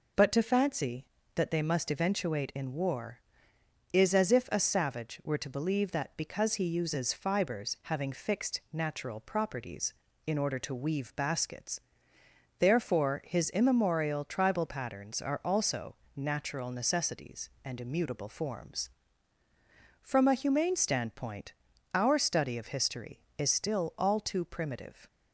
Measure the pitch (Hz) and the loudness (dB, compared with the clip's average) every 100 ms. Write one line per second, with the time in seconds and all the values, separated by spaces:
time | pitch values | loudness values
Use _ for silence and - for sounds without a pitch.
0 | _ - 196 226 - 247 277 - 131 123 | _ 4 6 6 4 2 2 0 -4 -4
1 | - _ _ - 160 160 151 165 - 147 | -12 _ _ -2 0 0 2 0 0 0
2 | 170 202 175 156 139 143 131 135 185 127 | 0 0 0 -2 -4 -6 -6 -2 -2 -2
3 | 113 117 _ _ _ _ _ _ _ 185 | -8 -14 _ _ _ _ _ _ _ 4
4 | 190 190 180 247 - 202 - 196 147 123 | 6 6 6 4 4 -2 0 0 0 -4
5 | 113 - - 147 139 135 170 202 196 208 | -10 -10 -4 -2 -2 -4 0 0 0 -2
6 | - - 160 - 220 - 175 170 165 147 | -4 -6 -6 0 0 0 0 0 -2 -2
7 | 123 - 190 202 175 107 104 - - 151 | -2 -2 0 2 0 -2 -8 -10 -4 -2
8 | 139 135 - 202 - - _ 156 160 - | -2 -4 -2 -2 -2 -8 _ -4 -4 -4
9 | 131 110 - 214 214 127 95 76 - - | -6 -8 -4 -2 -2 -4 -8 -6 -8 -8
10 | _ _ - 147 143 131 - 127 147 151 | _ _ -4 0 0 -2 -4 -4 -2 -2
11 | 120 - 143 165 - - - - _ _ | -4 -4 -2 -2 -4 -6 -10 -12 _ _
12 | _ _ - _ _ _ 180 233 - 170 | _ _ -20 _ _ _ 6 6 4 2
13 | 139 139 - 175 160 196 254 247 202 165 | 2 -2 -2 0 0 2 4 4 2 2
14 | 151 147 147 - 190 180 160 143 123 101 | 0 -2 -4 2 2 2 -2 -4 -6 -8
15 | 101 - - 143 165 202 208 113 - - | -8 -6 -4 -4 0 0 0 -4 -8 -14
16 | _ - 143 147 - 139 123 123 123 175 | _ -6 -2 -2 -4 -6 -6 -4 0 0
17 | 160 - - - - - 143 123 120 156 | -2 -6 -10 -12 -14 -12 -10 -8 -4 -2
18 | 156 120 104 - 151 117 - - - _ | 0 -2 -6 -4 -4 -4 -8 -8 -10 _
19 | _ _ _ _ _ _ _ - - _ | _ _ _ _ _ _ _ -20 -20 _
20 | - 262 262 262 285 277 339 370 - 131 | 2 4 6 4 2 2 2 0 0 0
21 | 113 - 117 101 - _ _ _ _ 180 | -2 -6 -8 -8 -12 _ _ _ _ 2
22 | 226 294 - 165 135 117 110 135 - 127 | 4 4 2 2 0 -2 -4 -2 -2 -2
23 | - - _ - 143 - 202 214 165 - | -10 -14 _ -2 0 0 0 0 -2 2
24 | 190 214 - 185 170 - 156 123 - - | 2 2 0 -4 -4 -4 -6 -6 -10 -16
25 | - _ _ | -20 _ _